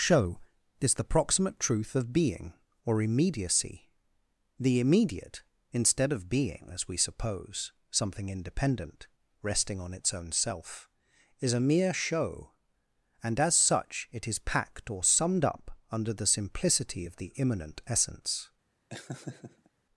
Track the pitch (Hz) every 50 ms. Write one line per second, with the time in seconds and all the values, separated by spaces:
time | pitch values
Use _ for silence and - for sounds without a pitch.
0 | - - 180 143 101 85 85 - - _ _ _ _ _ _ _ 139 127 - -
1 | 113 - - 165 143 - - - 190 190 - _ - - 123 107 110 - - 135
2 | 120 117 123 170 170 123 85 - 85 87 - _ _ _ _ _ _ 120 110 107
3 | 110 110 113 127 165 196 160 107 95 87 - - - - - - _ _ _ _
4 | _ _ _ _ _ _ _ _ _ _ _ - 120 131 123 123 120 135 165 214
5 | 233 165 - 85 - - - - - _ _ _ _ _ - 120 113 - - -
6 | 131 139 147 104 90 92 120 135 143 95 73 - - - 92 - - - 92 87
7 | - - - - - 113 101 90 85 - 98 - - - _ _ _ _ - -
8 | 117 98 87 - 98 98 95 95 87 - - - 135 139 131 101 85 73 - _
9 | - _ _ _ _ _ _ _ - 104 104 - - - 101 95 90 87 92 92
10 | - - - 90 85 85 82 - - 120 101 82 - - - - - _ _ _
11 | _ _ _ _ _ _ _ _ - 123 117 120 127 139 151 175 185 185 170 -
12 | - - 160 165 135 92 82 - - - _ _ _ _ _ _ _ _ _ _
13 | _ _ _ _ - 117 113 120 147 170 160 - - - 170 110 - _ - -
14 | - _ - 113 - 117 104 - _ - - 139 - - - - - - 107 92
15 | - - - - 156 175 190 185 147 110 - - - - - - _ _ - 113
16 | 107 113 107 98 107 - - 110 104 95 - - - 180 - - 127 - - 92
17 | 87 85 - - 95 85 - - 135 127 113 92 78 78 - - - - 117 -
18 | - - - - _ - - - - - _ _ _ _ _ _ _ _ - -
19 | - - 120 - - 147 139 - - 120 _ _ _ _ _ _ _ _ _